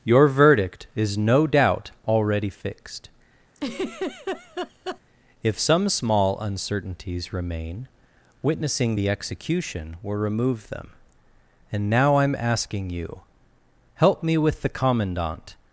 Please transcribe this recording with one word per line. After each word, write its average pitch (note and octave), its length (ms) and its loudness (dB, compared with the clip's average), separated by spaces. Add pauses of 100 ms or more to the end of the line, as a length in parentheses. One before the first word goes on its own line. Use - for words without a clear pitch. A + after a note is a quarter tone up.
Your B2+ 240 6
verdict C3+ 680 4
is G#2 200 -2
no A2+ 300 4
doubt B2 460 2 (160)
already G#2 420 0
fixed. - 600 -12 (2250)
If A2 160 -2
some F#3 280 2
small G#2 540 0
uncertainties F#2+ 920 -6
remain, F2 540 -6 (540)
witnessing C3 560 -2
the G2 140 0
execution F2 920 -6
will G#2 140 -6
remove G#2+ 540 -2
them. - 200 -12 (840)
And G#2 180 0
now C#3+ 280 4
I'm C#3 200 0
asking G#2+ 520 -4
you, F2 320 -8 (720)
help F3 280 2
me D#3+ 140 2
with D#3 260 0
the C#3 60 -2
Commandant!" F#2 840 -2 (180)